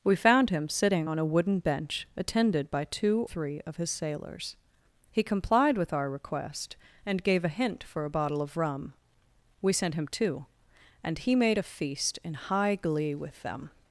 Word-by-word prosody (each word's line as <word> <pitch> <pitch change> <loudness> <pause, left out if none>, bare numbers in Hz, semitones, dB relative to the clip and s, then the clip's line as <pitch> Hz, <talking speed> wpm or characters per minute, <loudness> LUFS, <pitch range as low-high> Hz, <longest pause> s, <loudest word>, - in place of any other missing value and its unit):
We 195 - +6
found 235 +6 +7
him 150 -4 -1
sitting 185 -1 +2
on 160 0 -2
a 160 - +1
wooden 175 +5 +3
bench, 150 -3 -2
attended 190 -7 +1
by 145 0 -1
two 215 +6 +1
three 150 -6 -6
of 160 -2 -10
his 170 -1 -2
sailors. 150 -3 -5 0.6
He 220 - +2
complied 230 +6 +4
with 175 -4 -1
our 140 -2 -1
request, 140 +1 -6 0.3
and 190 -3 -1
gave 185 -3 +4
a 175 - +2
hint 240 +5 -2
for 155 -3 -5
a - - -5
bottle 150 -1 -1
of 145 +1 -6
rum. 145 -4 -3 0.7
We 195 0 +3
sent 175 -3 +1
him 155 -3 -3
two, 145 - -2 0.6
and 165 -1 -3
he 250 +1 +1
made 225 -4 +5
a 195 - +1
feast 140 -4 -2
in 165 -3 -7
high 200 +6 +1
glee 150 -5 -1
with 145 -1 -11
them. - - -8
165 Hz, 185 wpm, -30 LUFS, 150-200 Hz, 0.7 s, found